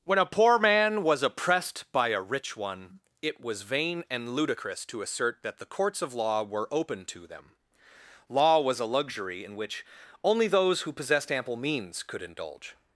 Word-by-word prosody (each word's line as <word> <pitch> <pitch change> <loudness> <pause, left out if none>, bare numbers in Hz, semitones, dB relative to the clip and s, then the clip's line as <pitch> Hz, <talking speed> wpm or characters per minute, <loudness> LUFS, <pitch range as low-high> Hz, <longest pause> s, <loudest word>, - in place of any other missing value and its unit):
When 195 - +2
a 185 - +6
poor 230 +5 +6
man 215 -1 +5
was 150 -3 +3
oppressed 180 0 0
by 120 - +3
a 110 - 0
rich 135 +8 -5
one, 95 -2 -9 0.2
it 155 - -3
was 110 -4 -6
vain 155 +11 -1
and 120 -1 -5
ludicrous 455 - -2
to - - -8
assert - - -2
that - - -7
the - - -12
Courts 200 0 -2
of 145 -8 -5
Law 110 -2 0
were 105 0 -5
open 145 - -3
to 85 0 -11
them: - - -18 0.8
law 160 +3 +6
was 130 -4 0
a - - -1
luxury 120 -7 -3
in 105 - -14
which 105 0 -7 0.4
only 220 +3 +4
those 185 -3 +4
who 155 - -6
possessed 145 0 0
ample 125 -3 -2
means 120 - -4
could - - -10
indulge. - - -12
145 Hz, 185 wpm, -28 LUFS, 110-185 Hz, 0.8 s, a